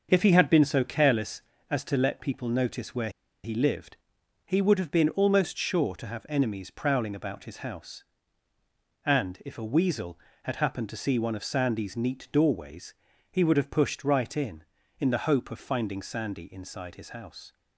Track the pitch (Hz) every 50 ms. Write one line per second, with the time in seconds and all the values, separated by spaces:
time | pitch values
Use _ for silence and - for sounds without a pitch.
0 | _ - 185 175 - 208 170 180 165 135 156 156 147 139 - 139 127 - - 151
1 | 151 139 120 110 107 - - - _ _ _ _ _ _ 151 135 - - 147 131
2 | 127 135 - _ - 147 123 - 123 117 120 127 131 120 - - 104 - - 123
3 | 113 107 - _ _ _ _ _ - 117 110 110 135 139 95 85 - - - _
4 | _ _ _ _ _ _ _ _ _ _ 185 196 190 196 208 190 180 143 - 170
5 | 156 156 - 202 202 202 196 196 185 - - - - - - 175 143 98 90 -
6 | - 104 113 113 - - 151 143 135 113 101 98 92 - _ - - 147 139 127
7 | 113 107 101 95 - 101 98 - - 113 107 - - 127 104 110 - - - -
8 | _ _ _ _ _ _ _ _ _ _ _ _ _ _ _ _ _ _ _ _
9 | _ 151 143 131 101 90 90 - - 135 - - 113 110 120 160 190 185 143 -
10 | 95 87 85 _ _ _ _ _ _ - 123 - 156 127 - 127 117 104 117 107
11 | - 143 131 117 113 113 110 107 - - - 135 127 123 113 110 107 98 - 117
12 | 117 127 131 131 - _ - 143 160 156 117 87 76 73 73 87 - - _ _
13 | _ _ _ _ _ _ _ 185 180 156 156 143 135 - - 156 139 - - -
14 | - 139 143 135 117 - - 151 143 107 82 78 _ _ _ _ _ _ _ _
15 | - 131 123 117 - 160 151 127 - - 113 - - - 139 123 113 98 101 98
16 | - - - 117 110 107 98 92 87 - - 95 90 - - 101 90 90 - -
17 | 85 - - 117 107 85 - - - - _ _ _ _ _